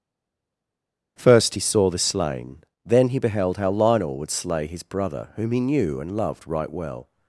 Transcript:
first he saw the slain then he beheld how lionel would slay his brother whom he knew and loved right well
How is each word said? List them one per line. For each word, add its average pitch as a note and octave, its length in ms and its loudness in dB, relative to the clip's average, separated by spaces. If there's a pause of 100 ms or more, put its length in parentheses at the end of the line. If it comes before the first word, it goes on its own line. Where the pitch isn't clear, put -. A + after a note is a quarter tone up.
(1160)
first A#2+ 380 6
he F#2+ 80 -6
saw G2 300 2
the F2 80 -6
slain C#2 600 -4 (260)
then B2 260 4
he C3 100 -2
beheld G2 360 0
how G2 140 0
lionel G2+ 480 2
would D2 140 -8
slay E2 340 -4
his E2 160 -12
brother E2 540 -6
whom A2+ 160 -4
he B2 80 0
knew A#2 400 0
and F2+ 160 -8
loved F2 280 -4
right D#2 260 -4
well D2 380 -10 (200)